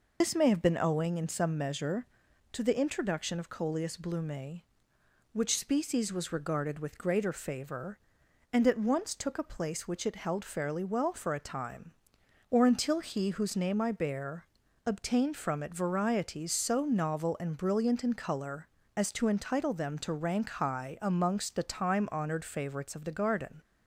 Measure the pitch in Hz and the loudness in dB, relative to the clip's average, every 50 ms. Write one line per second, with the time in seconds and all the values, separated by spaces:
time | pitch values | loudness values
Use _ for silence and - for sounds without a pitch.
0 | _ _ _ _ 349 - - 330 311 262 208 170 - 175 170 - - 165 156 156 | _ _ _ _ 0 2 4 6 6 6 6 8 6 4 4 6 4 2 2 2
1 | 160 170 175 170 160 160 - - 175 165 160 151 143 139 143 - 147 147 175 240 | 0 0 0 -2 -2 -4 0 0 0 2 2 0 0 -2 -2 -2 -2 0 0 -2
2 | 247 _ _ _ _ _ _ _ _ _ - - 220 240 226 240 285 302 - - | -4 _ _ _ _ _ _ _ _ _ -6 0 2 2 4 4 2 0 0 -2
3 | 285 190 165 156 - - 175 170 165 - - - 170 156 156 160 160 160 - - | 0 0 -2 -2 -2 -4 -4 -6 -6 -8 -6 -4 -2 -2 0 -2 -2 -4 -6 -8
4 | 165 175 170 170 160 156 147 139 131 139 165 175 _ _ _ _ _ _ _ _ | -6 -4 -4 -2 -2 -4 -6 -6 -8 -10 -12 -14 _ _ _ _ _ _ _ _
5 | _ _ _ _ _ _ _ 214 226 220 - - - - 277 294 320 - - 247 | _ _ _ _ _ _ _ -2 2 2 0 -2 2 2 2 2 2 2 0 0
6 | 226 190 190 180 170 - - 156 147 165 160 147 143 151 147 151 151 147 - - | 0 0 -2 -4 -4 -2 -4 -4 -2 0 0 0 0 -2 -4 -4 -6 -8 -8 -2
7 | - 180 175 214 208 190 151 - - - 143 131 139 143 147 123 135 185 202 _ | 0 2 2 2 2 0 -4 -4 -6 -6 -6 -6 -6 -8 -8 -8 -8 -10 -12 _
8 | _ _ _ _ _ _ _ _ _ _ - 240 233 254 233 233 208 226 262 330 | _ _ _ _ _ _ _ _ _ _ 2 6 6 6 6 4 2 2 2 2
9 | 427 - - _ - 277 - - 285 - - - 175 156 165 - - - 175 - | 0 -4 -8 _ -4 -4 -2 -4 -6 -6 -4 -4 -4 -2 -2 -6 -4 -6 -6 -2
10 | - 226 - 190 - 165 175 208 202 - - 165 147 143 151 170 190 185 202 202 | -2 -4 -4 -2 -2 -2 -2 -2 -4 -6 -4 -2 -2 -2 -2 -2 -2 -2 0 0
11 | 269 339 359 - - 175 147 143 - - - 139 123 117 127 - - - _ _ | 0 0 -2 -2 -2 -2 -2 -2 -4 -8 -6 -6 -6 -6 -10 -14 -16 -20 _ _
12 | _ _ _ _ _ _ _ _ _ _ - 233 247 254 247 - - - 311 330 | _ _ _ _ _ _ _ _ _ _ 6 8 8 8 6 4 2 0 0 0
13 | - - - 214 190 202 180 - 214 196 - 196 180 185 196 208 226 233 220 - | -2 -4 -2 0 0 0 0 0 -2 0 0 0 0 2 0 0 0 0 0 -2
14 | 170 147 139 139 139 139 156 170 - _ _ _ _ _ _ _ _ 226 208 - | -2 -2 -2 -4 -6 -8 -8 -10 -14 _ _ _ _ _ _ _ _ -4 -4 -4
15 | - - 233 247 262 302 302 - - 175 151 147 147 151 175 170 180 175 180 190 | -2 2 2 2 2 2 -2 -4 -2 -2 -2 -2 -4 -8 -4 -2 -2 0 2 2
16 | 202 226 233 208 170 - - 151 156 170 - - - - 233 254 294 302 247 196 | 2 2 2 0 0 -2 -6 -8 -4 -2 -2 -2 0 2 2 2 2 2 2 2
17 | 165 156 156 151 160 165 165 - 180 170 156 143 180 185 202 220 226 240 240 240 | 2 2 0 0 0 0 0 0 -2 -4 -4 0 0 2 2 4 4 4 2 2
18 | - 240 233 - - - 156 135 139 139 139 147 156 _ _ _ _ _ _ 208 | 2 0 0 0 -2 -2 -2 -2 -2 -6 -8 -8 -10 _ _ _ _ _ _ 0
19 | 202 - - - 233 220 208 202 - - 254 277 320 294 220 160 156 143 151 151 | 0 0 0 0 2 2 2 0 0 0 0 0 2 0 -2 -2 -2 -4 -4 -4
20 | - - 160 147 160 170 180 208 226 - - - 156 139 131 127 127 135 151 - | -4 -4 -4 -2 0 0 0 0 -2 -2 -2 -2 -2 0 0 -4 -6 -8 -8 -4
21 | 214 202 180 175 180 175 190 208 - - - - 170 - - - 190 180 190 202 | 0 0 2 4 4 2 2 0 -4 -4 -4 -4 -4 -4 -4 -2 0 2 2 2
22 | 208 - - 156 151 151 156 160 160 - - 156 143 139 139 139 139 - - 156 | 0 0 -2 -4 -2 -2 -4 -4 -4 -6 -6 -4 -4 -4 -4 -6 -8 -8 -10 -8
23 | 151 170 156 196 202 220 - 180 135 - - 156 _ _ _ _ _ | -8 -8 -4 0 0 0 0 0 -4 -8 -12 -20 _ _ _ _ _